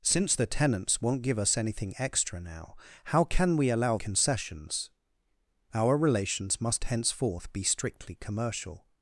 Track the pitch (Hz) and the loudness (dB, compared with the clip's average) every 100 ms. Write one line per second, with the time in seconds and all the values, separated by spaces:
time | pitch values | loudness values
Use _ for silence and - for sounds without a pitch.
0 | - 165 190 - 117 - 147 101 95 - | 2 2 2 0 0 4 4 2 0 0
1 | 117 131 123 110 101 - 110 104 101 - | 0 0 0 0 0 0 -2 -2 -6 -4
2 | 135 - - 87 87 80 - - - - | -4 -2 -4 -6 -10 -12 -14 -18 -20 -18
3 | - 151 170 - 185 160 135 117 120 110 | 0 2 4 4 6 4 4 4 2 0
4 | - 95 - 90 - 80 76 - - _ | 0 0 0 0 -4 -12 -10 -10 -10 _
5 | _ _ _ _ _ _ _ 110 117 147 | _ _ _ _ _ _ _ 0 2 4
6 | 156 110 98 - 98 - 113 - - 117 | 4 2 0 -4 -4 -2 -2 0 0 0
7 | 117 - 123 87 - 101 98 - 120 - | -2 -2 -2 -2 -8 -4 -2 -2 -4 -8
8 | - 87 - 104 117 - 95 80 _ _ | -16 -12 -6 -4 -4 -6 -10 -14 _ _